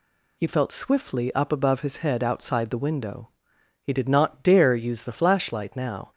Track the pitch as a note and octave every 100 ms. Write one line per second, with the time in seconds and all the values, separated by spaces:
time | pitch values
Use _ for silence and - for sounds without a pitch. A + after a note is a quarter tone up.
0 | _ _ _ _ E3 D#3+ C#3 - - C4+
1 | - B2+ B2 - C#3+ C#3+ C3+ C3+ C#3+ -
2 | D#3+ B2 A#2+ - - A#2+ A2+ A#2 C#3+ D#3
3 | A2 G2+ A2 _ _ _ _ _ - C3+
4 | B2 C#3+ D3+ - - F#3+ C#3 A#2+ A#2 A#2
5 | - - E3+ G3 - A2 G2+ B2+ B2+ G#2
6 | -